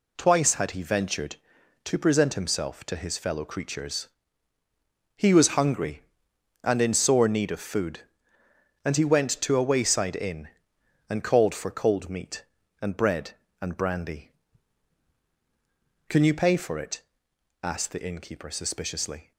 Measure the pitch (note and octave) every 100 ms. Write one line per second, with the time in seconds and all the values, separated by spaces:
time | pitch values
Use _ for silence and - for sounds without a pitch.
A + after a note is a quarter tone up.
0 | _ - F3+ F3 D3 - G2 F#2+ E2+ G#2
1 | F#2+ - D2 - _ _ _ _ - F3
2 | E3 D3 C#3+ G2 F2 - D2 - - E2+
3 | E2+ - F2+ D#2 D#2 F2+ E2+ - C#2 -
4 | - _ _ _ _ _ _ _ _ _
5 | _ _ G3+ F3+ C#3 - C#3+ B2 D#2 D2
6 | _ _ _ _ _ _ A#2+ B2 A#2 A2
7 | - B2+ A2+ G#2+ G2+ E2+ - G#2+ E2+ -
8 | - _ _ _ _ _ _ _ C#3 C#3+
9 | D#3 D3+ C3+ - - C3 B2+ C3+ A2+ -
10 | F#2+ E2+ G2 D#2+ D2+ _ _ _ _ _
11 | _ G#2+ - B2 G#2+ - F#2+ - A#2 G2
12 | F2+ F#2 F2+ - _ _ _ _ G#2 F#2
13 | A2 E2 D2 - _ _ F#2 E2+ F#2+ F2+
14 | E2+ D2+ - _ _ _ _ _ _ _
15 | _ _ _ _ _ _ _ _ _ _
16 | _ D3+ D3+ D3+ F3 F3+ - D#2 - -
17 | _ _ _ _ _ _ F2+ E2+ - F#2
18 | F2+ E2+ - D#2+ D#2+ - E2+ - E2 D#2+
19 | - D2+ _